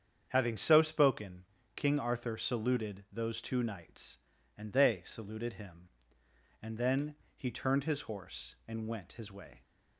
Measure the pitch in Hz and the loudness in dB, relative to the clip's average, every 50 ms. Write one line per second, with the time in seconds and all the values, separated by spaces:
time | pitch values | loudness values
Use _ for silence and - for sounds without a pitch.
0 | _ _ _ _ _ _ - 131 117 120 113 104 - - 160 156 156 - - - | _ _ _ _ _ _ 0 2 2 2 -2 -2 4 6 8 8 8 4 4 6
1 | 147 139 - - 104 95 90 90 92 _ _ _ _ _ _ - - 147 147 143 | 6 6 6 2 -8 -10 -10 -14 -18 _ _ _ _ _ _ -2 0 2 2 2
2 | 117 120 123 117 - 120 110 110 - - 127 113 110 123 127 117 110 104 101 98 | 2 0 -2 0 -2 -4 -4 -2 -2 -2 -2 0 2 2 2 2 0 -4 -6 -10
3 | 101 _ 98 113 117 113 113 - - - 131 123 120 113 101 90 82 - - - | -14 _ -4 -2 -2 -2 -2 -4 -4 -2 0 0 0 0 -4 -6 -12 -14 -12 -10
4 | - - - _ _ _ _ _ _ _ _ - 107 107 98 131 143 127 104 87 | -10 -10 -12 _ _ _ _ _ _ _ _ -10 -8 0 4 6 6 6 4 2
5 | - - - - 107 98 110 107 117 120 107 - 107 92 85 85 90 - _ _ | -8 -12 -10 -8 -8 -6 -6 -4 -4 -4 -6 -8 -12 -14 -14 -18 -20 -20 _ _
6 | _ _ _ _ _ _ _ _ _ _ _ _ - 113 113 107 120 127 131 139 | _ _ _ _ _ _ _ _ _ _ _ _ -8 -8 -4 0 2 2 2 2
7 | 147 151 147 _ _ _ _ _ - 123 117 - - 131 135 139 - 160 151 131 | 0 -4 -8 _ _ _ _ _ -6 -6 -6 -2 0 2 2 2 2 0 -2 -2
8 | - - 107 98 90 90 - - - - - _ _ - 113 113 110 110 113 104 | -2 -6 -8 -8 -8 -12 -14 -14 -14 -14 -18 _ _ -6 -6 -4 -2 -4 -4 -6
9 | 87 - - - 110 101 98 98 82 73 62 - _ _ _ _ _ _ _ | -6 -10 -10 -10 -10 -10 -10 -12 -12 -14 -16 -20 _ _ _ _ _ _ _